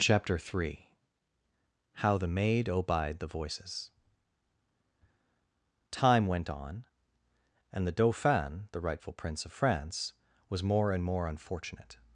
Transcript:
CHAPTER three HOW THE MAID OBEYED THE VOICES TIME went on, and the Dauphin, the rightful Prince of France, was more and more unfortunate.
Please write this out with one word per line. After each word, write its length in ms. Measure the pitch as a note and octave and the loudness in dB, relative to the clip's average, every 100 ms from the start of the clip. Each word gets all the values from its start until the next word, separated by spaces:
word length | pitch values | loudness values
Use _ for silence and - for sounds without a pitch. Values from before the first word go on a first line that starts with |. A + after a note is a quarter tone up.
CHAPTER 360 | - G#2 - E2+ | 6 4 4 -2
three 480 | - F#2+ D#2+ - _ _ _ _ _ _ _ _ _ _ _ - | -2 -4 -4 -6 _ _ _ _ _ _ _ _ _ _ _ -2
HOW 200 | G#2 G2+ | 2 2
THE 100 | F2+ | 2
MAID 400 | F2+ G#2 A#2 A#2 | 2 2 2 2
OBEYED 520 | F#2 F2+ E2 D2+ D#2 | 0 2 0 0 -4
THE 80 | D#2+ | -6
VOICES 640 | D#2+ D#2 - F#2+ - - _ _ _ _ _ _ _ _ _ _ _ _ _ _ _ _ _ _ _ _ | -6 -6 -8 -10 -12 -12 _ _ _ _ _ _ _ _ _ _ _ _ _ _ _ _ _ _ _ _
TIME 340 | - C3 A#2+ | 2 6 6
went 240 | G2 F2 E2 | 4 0 -2
on, 360 | C#2+ C#2 G2+ - _ _ _ _ _ _ _ _ | -8 -8 -12 -14 _ _ _ _ _ _ _ _
and 140 | F#2+ | -2
the 60 | F2+ | 0
Dauphin, 760 | E2+ A#2 A2+ C#3+ A#2+ C#2+ E2 G#2 | 4 2 4 2 2 0 -8 -8
the 100 | F2 | -4
rightful 320 | E2+ D2 - | -4 -4 -8
Prince 320 | - E2+ D#2 | -8 -6 -6
of 60 | - | -10
France, 640 | - C3+ E2 D#2 - - _ _ _ _ | 0 2 2 -4 -8 -10 _ _ _ _
was 140 | F#2 | -2
more 280 | F#2+ G#2 G#2 | 2 4 4
and 120 | F#2 | 0
more 240 | F2+ F2+ E2 | 0 -2 -2
unfortunate. 720 | D#2 - F2 - - - - - | -6 -8 -10 -8 -14 -18 -20 -20